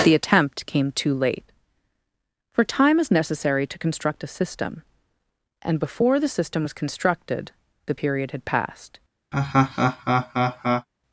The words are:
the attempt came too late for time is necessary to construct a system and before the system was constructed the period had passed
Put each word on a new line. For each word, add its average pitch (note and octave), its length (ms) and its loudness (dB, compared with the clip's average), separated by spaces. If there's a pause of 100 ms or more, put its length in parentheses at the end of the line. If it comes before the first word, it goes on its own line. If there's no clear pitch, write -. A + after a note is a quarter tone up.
the D#3+ 120 6
attempt D3+ 500 2
came C#3 260 -2
too D3 220 -2
late C3 380 -2 (1000)
for A#3 120 2
time D4 360 4
is D#4+ 120 0
necessary D3 560 0
to - 100 -14
construct - 460 -4
a D3 40 -10
system - 540 -6 (800)
and D#3 180 -2
before A#3+ 400 0
the D4 80 0
system E3 360 -4
was D3 100 -4
constructed - 800 -4 (340)
the C#3+ 100 -4
period C#3 380 -2
had C3 140 -10
passed - 540 -4 (2250)